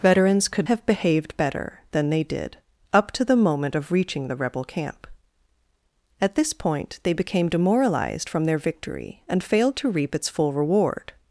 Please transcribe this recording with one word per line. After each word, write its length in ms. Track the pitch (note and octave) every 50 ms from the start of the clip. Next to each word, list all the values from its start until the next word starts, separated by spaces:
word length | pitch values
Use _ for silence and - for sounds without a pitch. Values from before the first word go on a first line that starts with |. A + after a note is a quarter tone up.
Veterans 460 | - F#3 F3+ F#3+ F#3+ F#3+ G3 G3 G3
could 200 | - - - E3+
have 200 | - A#3+ A3+ _
behaved 520 | - G#3+ - - F3 D#3 D#3 D#3 - -
better 440 | - D#3 C#3 - - - - - - _ _
than 180 | - D#3 D3 D3
they 120 | D#3 D#3+
did 360 | D#3 - D3 - C#2+ - - - _ _ _ _ _ _
up 180 | - G3+ G#3 -
to 120 | - - C4
the 120 | - C4
moment 380 | A#3+ G#3+ F3 D3+ C#3+ C#3+ C#3+ C3
of 160 | D3+ C#3+ -
reaching 380 | F3 F#3 F3+ - - C#3+ C3+ B2+
the 80 | B2+
rebel 280 | C3 C3+ B2+ - B2+ B2+
camp. 420 | - - - D3+ C#3 - _ - - - - _ _ _ _ _ _ _ _ _ _ _ _ _ _ _ _ _ _ _ _
At 160 | G3+ G3 -
this 160 | - D#4 -
point 480 | - _ - F3 D3+ C#3+ - - - - _
they 100 | F3+ E3+
became 340 | D#3 F3+ - - F3+ E3+ E3+
demoralized 800 | E3+ F3 F3+ F#3 A3 B3+ C4+ A#3+ E3 B2 F#2 A#1 G#1 - - -
from 160 | - E3 D#3+
their 140 | D#3+ D#3+ D3+
victory 640 | - E3 D#3+ _ - - - C#2 A#1 G1+ - _ _ -
and 140 | C4 F#3
failed 340 | - - - G#3+ A#3 C4+ C4+
to 140 | - - C4
reap 240 | G3 D#3 C#3+ C#3+ -
its 140 | D3 - -
full 240 | - - D#3 D3
reward. 600 | C#3 C#3+ D3 D3+ F#3 G#3+ F#3+ C#3+ - - - - - _ _ _